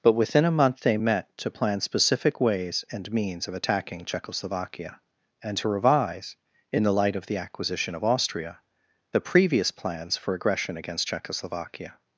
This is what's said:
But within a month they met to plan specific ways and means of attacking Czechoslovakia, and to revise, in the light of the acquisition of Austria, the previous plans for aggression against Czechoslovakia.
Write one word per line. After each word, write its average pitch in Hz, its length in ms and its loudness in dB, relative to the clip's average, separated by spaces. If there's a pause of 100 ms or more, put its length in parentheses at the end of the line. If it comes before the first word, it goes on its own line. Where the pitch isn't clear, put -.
But 113 100 8
within 117 320 4
a 170 60 4
month 139 300 4
they 113 160 4
met 107 440 0
to - 120 -4
plan 101 300 -2
specific - 580 0
ways 92 520 0
and 104 200 -8
means 98 360 -2
of 92 80 -8
attacking 92 500 -2
Czechoslovakia, 90 960 -6 (420)
and 104 140 -4
to - 120 -2
revise, 101 680 2 (340)
in 107 120 2
the 104 100 4
light 101 220 2
of 95 120 -6
the 104 100 -2
acquisition 90 580 -6
of 82 80 -6
Austria, 98 560 -2 (520)
the 98 100 2
previous 160 500 2
plans 85 460 -6
for - 180 -4
aggression 92 420 -2
against 82 300 -6
Czechoslovakia. - 920 -8 (180)